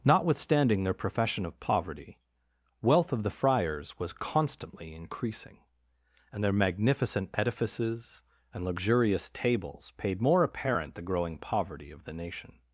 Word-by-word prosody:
Notwithstanding 145 - +4
their 95 0 0
profession 105 0 -1
of 85 - -10
poverty, - - -2 0.6
wealth 175 -3 +5
of 120 - 0
the 105 - -1
friars 100 - 0
was - - -5
constantly 110 - -3
increasing, 105 +7 -8 0.7
and 105 0 -5
their 100 - +3
magnificent 100 +3 +1
edifices 115 +1 -2 0.3
and 90 - -6
luxurious 100 +3 +2
tables 120 -6 -2
paid 95 +1 -3
more 170 +8 +6
apparent 150 - -1
the - - -10
growing 85 -3 -3
poverty 70 0 -4
of 75 - -17
the - - -11
nation. 85 +1 -10
105 Hz, 130 wpm, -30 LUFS, 90-125 Hz, 0.7 s, more